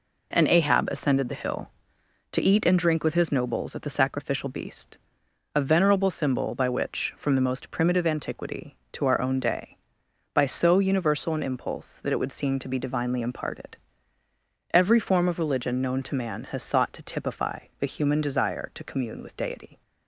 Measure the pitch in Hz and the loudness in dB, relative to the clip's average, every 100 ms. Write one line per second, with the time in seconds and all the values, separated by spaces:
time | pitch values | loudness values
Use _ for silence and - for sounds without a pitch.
0 | _ _ _ - 160 170 147 123 - - | _ _ _ 2 6 4 6 2 2 -2
1 | - 135 127 131 - - - _ _ _ | 2 2 0 -4 -4 -4 -8 _ _ _
2 | _ _ _ - - 208 202 185 170 160 | _ _ _ 0 2 4 4 4 2 2
3 | 160 160 170 135 123 92 73 147 143 - | 2 0 0 0 0 -2 -4 -6 -6 0
4 | 131 147 - - 135 131 - - - - | 0 0 -4 -4 -4 -6 -10 -12 -18 -20
5 | _ _ _ _ _ 147 135 160 196 196 | _ _ _ _ _ -2 4 4 6 4
6 | 190 - 147 120 113 120 127 120 - - | 2 0 0 0 -2 0 0 0 -2 -4
7 | - - 143 135 131 127 - - 170 180 | -8 -4 2 2 2 -2 -6 0 2 4
8 | 165 156 - - - - 147 _ _ - | 2 -2 -4 -6 -6 -6 -10 _ _ -2
9 | 135 - 131 131 123 - - _ _ _ | 0 2 2 0 0 -4 -8 _ _ _
10 | _ _ _ - 143 - 170 185 190 190 | _ _ _ 0 0 2 4 4 4 2
11 | 165 151 - 156 147 127 - 73 - - | 2 0 -2 -2 -2 -4 -6 -6 -10 -10
12 | 139 139 139 - 139 135 131 131 127 127 | -4 -2 -2 -2 -2 -2 -2 -4 -2 -2
13 | 123 127 117 - - - - - _ _ | -2 -2 -4 -4 -8 -8 -14 -18 _ _
14 | _ _ _ _ _ _ _ 175 180 226 | _ _ _ _ _ _ _ 2 4 2
15 | - 185 180 170 156 131 131 123 131 131 | 4 2 2 0 -2 0 0 -2 0 -2
16 | - 135 117 101 - 131 - 135 123 - | -2 -4 -4 -6 -6 -8 0 0 0 -4
17 | - - - - - - - _ 135 - | -8 -4 -6 -2 -4 -4 -16 _ -6 0
18 | 143 147 147 131 104 78 - - - 135 | 0 2 0 0 -2 -4 -8 -10 -6 -4
19 | 117 104 113 - 104 - - - _ _ | -4 -6 -12 -6 -6 -6 -14 -20 _ _